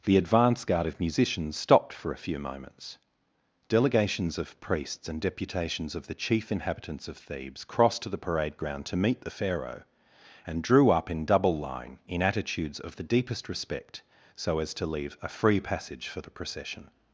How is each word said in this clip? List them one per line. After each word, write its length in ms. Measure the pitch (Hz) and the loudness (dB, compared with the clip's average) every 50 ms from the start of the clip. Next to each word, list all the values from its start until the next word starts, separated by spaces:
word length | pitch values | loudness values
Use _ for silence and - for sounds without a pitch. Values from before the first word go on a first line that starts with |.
| _ | _
The 140 | 104 98 | 6 6
advance 480 | 95 85 82 113 113 120 123 120 - - | 6 6 6 6 6 6 6 2 0 0
guard 220 | - 90 85 82 | 0 0 0 0
of 120 | 80 76 - | -2 -2 -2
musicians 560 | 87 82 78 - 127 - - - 78 78 78 | -2 0 2 2 2 2 0 -4 -4 -6 -6
stopped 380 | - - - 143 - - - - | -8 6 8 8 8 8 2 -16
for 180 | - - - | -8 -6 -6
a 60 | 65 | -6
few 220 | - - 95 80 71 | -6 -6 -6 -6 -6
moments. 580 | 71 69 67 67 67 67 64 _ - - - _ _ _ _ _ _ _ _ _ _ _ _ _ _ _ | -6 -8 -8 -10 -14 -16 _ _ -18 -18 -18 _ _ _ _ _ _ _ _ _ _ _ _ _ _ _
Delegations 680 | 110 113 127 135 120 110 107 98 - - 92 82 76 - | 4 4 4 6 4 4 4 4 0 -2 -2 -2 -2 -4
of 200 | 78 - - _ | -6 -8 -10 _
priests 480 | - - 95 76 69 - - - - | -2 0 0 0 0 -6 -12 -12 -8
and 140 | - 80 80 | -8 -6 -2
deputations 720 | 87 92 - - 95 82 - 92 85 82 - - 82 76 - | -2 -2 -2 -2 -8 -4 -2 -4 -2 -2 -4 -6 -6 -6 -6
of 140 | 82 - | -8 -8
the 80 | - - | -8 -8
chief 360 | - - - 117 110 107 - | -8 0 0 0 0 2 -2
inhabitants 560 | 107 90 - - 80 - - - 76 69 - | -4 -2 -2 -4 -4 -4 -6 -10 -10 -10 -10
of 100 | - 76 | -12 -14
Thebes 460 | - - - 76 67 67 67 67 - - | -14 -10 -10 -10 -8 -8 -12 -12 -14 -18
crossed 380 | - - - 117 117 - - | -6 4 6 6 6 6 0
to 80 | - 104 | -6 -6
the 80 | 92 | -8
parade 400 | 87 - 87 85 80 76 76 - | -6 -2 -2 0 0 0 -2 -4
ground 300 | - 78 73 71 71 71 | -6 -6 -6 -4 -6 -6
to 80 | - - | -2 0
meet 260 | 90 95 113 127 - | 2 2 2 2 0
the 80 | - | -6
Pharaoh, 560 | - - - 104 95 90 78 64 62 62 76 - _ _ _ _ _ _ _ - - - - _ | -14 -6 -4 -2 -2 -2 -2 -4 -8 -10 -14 -16 _ _ _ _ _ _ _ -20 -20 -20 -16 _
and 180 | - 82 82 78 | -6 -4 -4 0
drew 280 | - 123 139 143 117 | 4 4 6 6 6
up 200 | 87 82 - - | 4 4 2 -2
in 160 | 85 80 78 | -4 -4 2
double 320 | 78 101 95 95 92 85 | 4 4 4 4 2 0
line 420 | 76 73 69 65 62 60 62 65 _ _ | 0 -6 -8 -8 -10 -12 -14 -18 _ _
in 140 | - 90 87 | -6 -2 2
attitudes 580 | 90 98 101 107 - - - - 82 73 73 - | 2 2 2 0 -4 -4 -4 -4 -6 -6 -6 -10
of 180 | - 85 - | -12 -12 -10
the 60 | - 80 | -12 -2
deepest 440 | - 117 123 127 - 117 - - | 0 2 2 2 0 -6 -8 -6
respect 560 | - 95 - - _ 80 69 - - - - _ _ _ _ _ _ _ | -8 -8 -8 -6 _ -8 -8 -8 -12 -20 -20 _ _ _ _ _ _ _
so 240 | - - - 80 80 | -6 -2 0 0 0
as 140 | 80 76 - | -2 -4 -4
to 120 | - 90 | -6 -4
leave 320 | 80 78 76 71 73 - _ | -4 -2 -4 -6 -6 -10 _
a 80 | - - | -10 -10
free 320 | - - - 110 104 95 | -4 2 4 4 4 4
passage 480 | - - 98 82 - - 71 64 - - | 2 -2 -6 -6 -6 -12 -12 -12 -12 -10
for 100 | - 87 | -10 -10
the 100 | - - | -12 -12
procession. 600 | _ - 87 - - - - - - 92 - - _ _ _ _ | _ -12 -10 -10 -8 -10 -10 -10 -12 -14 -16 -20 _ _ _ _